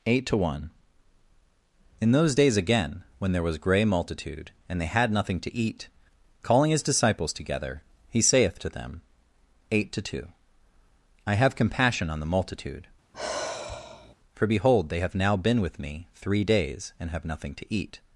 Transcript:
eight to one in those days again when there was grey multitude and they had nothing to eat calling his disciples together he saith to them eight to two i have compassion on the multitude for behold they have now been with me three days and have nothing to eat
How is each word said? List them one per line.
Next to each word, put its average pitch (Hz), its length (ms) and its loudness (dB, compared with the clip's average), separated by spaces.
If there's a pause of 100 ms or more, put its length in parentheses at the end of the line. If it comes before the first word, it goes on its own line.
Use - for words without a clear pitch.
eight 127 200 2
to 123 100 2
one 78 340 -2 (1300)
in 110 120 4
those 147 240 4
days 139 220 6
again 92 480 0 (140)
when 95 160 0
there 87 100 2
was 82 140 0
grey 95 260 2
multitude 82 680 -2 (180)
and 87 100 -2
they 82 60 -2
had 113 260 2
nothing 98 300 0
to - 120 -8
eat - 360 -4 (520)
calling 143 300 4
his 156 100 2
disciples 107 520 0
together 69 500 -8 (260)
he 117 120 0
saith 113 380 4
to - 100 -6
them 64 320 -12 (720)
eight 107 200 0
to 107 100 -6
two 80 280 -10 (1000)
i 104 60 2
have 131 260 2
compassion 113 500 0
on 78 120 -4
the 80 120 -2
multitude - 540 -4 (1500)
for 107 140 0
behold 107 400 4
they 87 100 -4
have 87 160 -2
now 98 220 2
been 110 240 2
with 85 180 -4
me 76 340 -10
three 101 300 -2
days 90 560 0
and 85 140 -6
have 85 120 -6
nothing 73 300 -8
to - 200 -8
eat - 260 -6 (160)